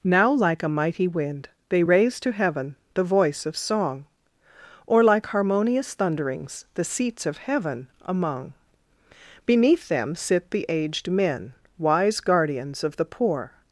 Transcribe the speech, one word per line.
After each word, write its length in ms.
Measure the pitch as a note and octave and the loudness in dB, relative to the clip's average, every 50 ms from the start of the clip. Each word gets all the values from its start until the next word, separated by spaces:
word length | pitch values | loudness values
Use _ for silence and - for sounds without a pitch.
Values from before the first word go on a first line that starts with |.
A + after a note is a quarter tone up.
| - | 2
Now 280 | F#3 F3+ F#3 G#3 B3 | 4 4 4 4 4
like 320 | D4 C4+ G#3 E3+ E3 - - | 4 2 2 2 0 0 -2
a 60 | D#3 | -2
mighty 380 | D3+ D3+ D3+ E3 E3 - F#3 | -2 0 -2 -2 0 0 -2
wind 420 | F3+ E3+ E3+ D3 C#3+ D3 C#3+ C3+ - _ _ _ _ | -2 0 -2 -4 -4 -6 -10 -12 -16 _ _ _ _
they 140 | F#3+ F3+ | 0 2
raise 400 | E3+ E3 F3 F#3+ A3 B3 A#3+ - | 4 4 6 4 4 2 0 -4
to 120 | - B3+ | -6 -6
heaven 440 | A3 G3+ G#3 F3+ D3+ D3 C3 C#3+ C#3+ _ _ _ _ | -2 0 -2 -2 -2 -4 -8 -8 -10 _ _ _ _
the 80 | F#3 | -4
voice 460 | F#3 F3 F#3+ G3 F#3 D3+ C#3+ - - | 0 2 2 2 2 2 0 -4 -8
of 100 | D#3 E3 | -8 -8
song, 480 | - - - A3 G#3+ F#3+ C#3+ C3 C3+ C#3+ _ _ _ _ _ _ _ _ _ _ - - - - - _ | -8 -6 -4 -2 -2 -2 -4 -6 -8 -14 _ _ _ _ _ _ _ _ _ _ -20 -20 -20 -20 -20 _
Or 180 | - A3+ A3+ A#3 | 2 4 4 6
like 220 | A3 G#3 G#3+ - | 6 4 4 0
harmonious 680 | - - G3+ G3+ G3 G3 G3+ G#3+ A#3+ B3 C4 C4+ - - | -2 -2 0 0 2 2 2 2 0 0 -2 -4 -6 -4
thunderings 720 | - G3 F3 D#3+ D3 D3 C3+ C3 D#3 D3 C#3 - - - _ _ | -2 0 0 0 -2 -2 -4 -6 -6 -10 -14 -16 -18 -18 _ _
the 80 | - E3+ | -6 -6
seats 420 | - - - B3 A#3+ A3+ - - | -4 -4 -4 -4 -4 -4 -4 -6
of 120 | D#3+ D3 | -6 -6
heaven 500 | - - - C#4 C#4+ F3+ D#3 B2+ A#2+ C3 _ _ _ - | -6 -6 -4 -4 -2 -2 -4 -6 -8 -12 _ _ _ -8
among: 480 | - F#3 F#3 F3 D#3 C#3 B2+ C3+ - C#3 _ _ _ _ _ _ _ _ _ _ _ - - - - - - _ | -4 -2 -2 -2 -2 -4 -6 -10 -12 -16 _ _ _ _ _ _ _ _ _ _ _ -20 -20 -20 -20 -20 -6 _
Beneath 400 | - A#3+ A#3 A#3 C4+ E4+ E4 - | 2 4 6 6 6 4 2 2
them 280 | - E3 C3 G#2+ C3+ E3+ | -2 -2 0 0 -2 -4
sit 360 | - - - F#3 F3 - _ | -8 0 0 0 0 0 _
the 160 | - G#3 - - | -4 -4 -2 -2
aged 400 | E3 D#3+ D#3 D#3 D#3 - - - | -2 -2 -2 -2 -6 -6 -4 -2
men, 460 | F3+ G3 G3 E3+ C3+ C#3+ F#2 B2 B2+ _ _ _ _ - | 0 0 0 0 -2 -4 -8 -14 -18 _ _ _ _ -4
wise 400 | D#3+ D#3 D3+ E3+ G3 G#3 G#3+ - | 0 2 2 2 2 0 -2 -2
guardians 640 | - - F3+ F3 D#3+ D3+ C#3+ B2 C3 C#3+ C#3 - - | 0 2 4 4 2 0 -2 -6 -6 -8 -8 -6 -6
of 140 | D3+ - | -6 -2
the 80 | - D#3+ | -4 -6
poor. 480 | _ - - B3 G#3 E3 C3+ G#2+ - _ _ _ _ | _ -2 -2 -2 0 0 -2 -6 -10 _ _ _ _